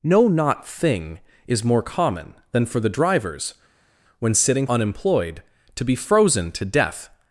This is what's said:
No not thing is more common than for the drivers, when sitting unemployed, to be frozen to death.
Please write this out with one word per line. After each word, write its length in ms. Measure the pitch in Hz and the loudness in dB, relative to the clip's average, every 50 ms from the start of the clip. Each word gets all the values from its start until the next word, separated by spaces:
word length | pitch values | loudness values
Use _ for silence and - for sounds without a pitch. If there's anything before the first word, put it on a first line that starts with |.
| - | 2
No 240 | 156 180 208 240 | 4 4 6 6
not 400 | 226 170 160 156 143 120 - - | 4 4 2 2 0 0 -2 -6
thing 520 | - - - - 160 120 90 80 78 82 - - _ _ _ _ | -18 -6 -2 0 0 0 0 -4 -10 -14 -16 -18 _ _ _ _
is 180 | - 123 110 110 | -2 -2 0 2
more 200 | 120 120 117 - | 2 2 2 2
common 500 | - - - 175 147 95 82 71 - - - _ _ - | -2 -2 0 0 0 0 -4 -10 -16 -20 -20 _ _ 0
than 120 | 120 120 | 0 0
for 140 | 117 - 123 | 0 -2 0
the 100 | 110 110 | 0 0
drivers, 640 | 98 131 156 180 196 156 107 87 73 69 - - - _ _ _ _ _ _ _ _ _ _ _ _ _ | 0 0 0 2 2 0 -2 -4 -8 -8 -10 -10 -12 _ _ _ _ _ _ _ _ _ _ _ _ _
when 140 | 120 113 107 | -2 0 2
sitting 320 | - - - 127 135 135 | 2 2 2 0 0 0
unemployed, 760 | 131 120 117 110 104 101 - - 190 180 123 87 85 80 - - _ _ _ _ _ _ | 0 0 0 0 -2 -4 -4 -2 0 0 0 0 -4 -10 -14 -20 _ _ _ _ _ _
to 100 | - 127 | -6 -2
be 100 | 123 127 | -2 -2
frozen 560 | - - - 208 214 214 185 - 104 85 85 - | -2 0 2 4 4 4 4 2 0 -4 -6 -6
to 120 | - 101 | -8 -8
death. 460 | 95 - 147 120 - - - - - - _ _ _ | -2 0 0 0 0 -4 -14 -18 -20 -20 _ _ _